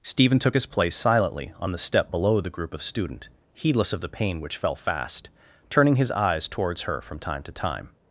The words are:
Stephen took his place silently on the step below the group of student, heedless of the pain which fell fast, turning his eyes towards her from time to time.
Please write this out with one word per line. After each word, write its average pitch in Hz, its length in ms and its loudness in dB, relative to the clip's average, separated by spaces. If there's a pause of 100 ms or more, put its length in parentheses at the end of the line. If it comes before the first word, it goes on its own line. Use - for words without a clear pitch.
Stephen 127 360 4
took - 160 2
his 135 120 2
place 87 300 2
silently 92 640 2
on 92 120 -2
the 85 60 -2
step - 340 0
below 98 300 2
the 87 100 -6
group 82 240 -8
of 78 80 -8
student, - 460 -6 (260)
heedless 123 380 0
of 92 80 -4
the 87 80 -8
pain 90 320 -4
which 76 160 -8
fell 76 180 -2
fast, - 560 -4 (400)
turning 143 260 6
his 131 140 0
eyes 90 380 0
towards 87 340 -4
her 71 180 -4
from - 180 -12
time 71 240 -8
to - 80 -14
time. 71 380 -6 (220)